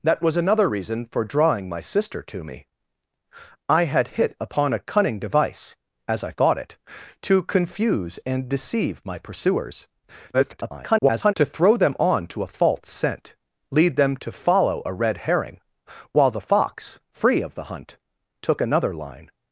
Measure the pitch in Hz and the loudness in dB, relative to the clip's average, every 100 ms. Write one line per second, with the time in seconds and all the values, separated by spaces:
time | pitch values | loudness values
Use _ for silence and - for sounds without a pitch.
0 | 156 165 165 160 175 208 185 104 92 113 | 2 2 2 2 2 4 2 0 -2 -6
1 | 120 123 107 143 160 110 95 85 - 196 | -2 -4 0 2 2 2 -4 -8 -2 -2
2 | 214 82 - 95 78 64 _ _ _ _ | -2 -8 -8 -10 -10 -12 _ _ _ _
3 | _ _ _ - - _ - 160 165 143 | _ _ _ -20 -20 _ 0 2 4 2
4 | 123 - - - 113 - 143 110 - 208 | 0 0 -2 -2 -4 0 0 -2 0 0
5 | 185 107 98 151 113 - - - _ _ | 0 -2 0 0 0 -4 -16 -18 _ _
6 | - 113 85 - 143 87 62 - _ - | -4 -4 -4 0 2 2 -6 -16 _ -20
7 | - _ - 190 180 180 175 - 226 131 | -20 _ 2 2 2 0 0 -2 0 0
8 | 87 - 127 131 127 135 - 233 143 78 | -2 -6 -4 -4 -2 -4 -2 0 -2 -4
9 | - 90 - 95 185 156 60 - - _ | -8 -10 -10 -4 0 0 -4 -12 -18 _
10 | _ - - 131 135 - - 71 - 226 | _ -20 -2 0 0 -4 -10 -10 0 2
11 | - 113 208 202 143 - 180 233 160 131 | 4 2 0 2 -2 4 4 4 2 2
12 | 175 131 85 - 95 - 170 87 - - | 0 0 -2 -6 -8 0 0 0 -8 -4
13 | 147 101 - _ _ _ _ 143 175 135 | -4 -4 -12 _ _ _ _ 2 4 4
14 | 139 135 - - - 190 127 80 - 92 | 2 0 -8 -2 2 2 2 0 -4 -2
15 | 113 95 - 170 90 - _ _ _ - | -2 -2 -2 -2 -4 -12 _ _ _ -20
16 | - 147 135 107 - 202 - - - - | -2 2 2 0 0 2 2 -4 -12 -12
17 | _ - 240 208 82 - 76 85 - - | _ 0 2 2 -2 -10 -10 -12 -12 -20
18 | _ _ _ _ - 147 120 151 120 82 | _ _ _ _ -4 0 0 0 0 -4
19 | 71 67 78 _ _ | -10 -12 -20 _ _